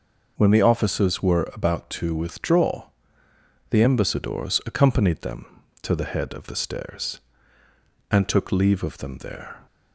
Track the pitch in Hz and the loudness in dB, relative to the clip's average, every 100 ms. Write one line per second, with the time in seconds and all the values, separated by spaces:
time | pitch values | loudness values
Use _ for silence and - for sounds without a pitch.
0 | _ _ _ - 104 107 104 117 101 - | _ _ _ 2 4 6 6 4 0 2
1 | 95 - 95 85 - - 87 85 _ - | 0 2 2 2 0 -2 -2 -2 _ -6
2 | 85 80 82 - - 170 156 - - _ | -4 -2 -4 -8 0 2 2 -4 -12 _
3 | _ _ _ _ _ _ _ 110 120 123 | _ _ _ _ _ _ _ 2 4 4
4 | 98 - - 50 62 - - - 139 - | 0 -2 -6 -6 -4 -4 -6 2 2 4
5 | 98 78 60 57 60 - _ _ - 80 | 2 0 -6 -10 -14 -20 _ _ -4 -4
6 | 78 - 71 - - - - - 50 - | -2 -6 -6 -10 -10 -10 -8 -8 -10 -12
7 | - - _ _ _ _ _ _ _ _ | -12 -12 _ _ _ _ _ _ _ _
8 | _ 101 95 101 - 92 98 95 80 - | _ 0 2 0 0 2 2 2 -2 -6
9 | 69 65 - - - - _ _ _ | -10 -10 -12 -14 -14 -18 _ _ _